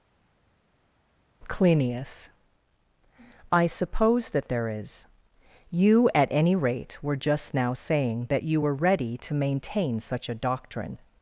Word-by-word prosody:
CLEINIAS: 135 - +1 1.2
I 175 0 +5
suppose 220 +8 +1
that 145 -1 -2
there 120 -2 -2
is; 105 -2 -4 0.7
you 215 +7 +6
at 140 -4 +5
any 155 +6 +3
rate, 130 -9 -2
were 145 0 -2
just 150 +2 -1
now 125 -2 0
saying 125 -3 -1
that 135 +1 0
you 155 -1 0
were 150 -1 +1
ready 135 -7 +1
to 150 - -6
maintain 140 - -2
such 125 +2 -6
a 120 - -4
doctrine. 125 +3 -5
145 Hz, 125 wpm, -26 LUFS, 125-170 Hz, 1.2 s, you